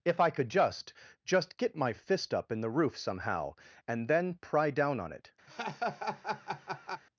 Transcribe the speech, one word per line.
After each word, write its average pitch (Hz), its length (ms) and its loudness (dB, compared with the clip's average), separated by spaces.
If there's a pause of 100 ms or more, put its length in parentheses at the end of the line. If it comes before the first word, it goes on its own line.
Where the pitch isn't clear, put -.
"If 170 160 2
I 170 120 6
could 135 180 0
just 113 460 0 (300)
just - 320 2
get - 180 0
my 131 180 2
fist - 400 -2
up 92 180 -2
in 110 100 -2
the 113 100 -2
roof 139 260 2
somehow 92 560 -4 (340)
and 117 200 -2
then 170 340 2
pry 151 300 2
down 143 280 2
on 82 120 -6
it." - 200 -16 (1900)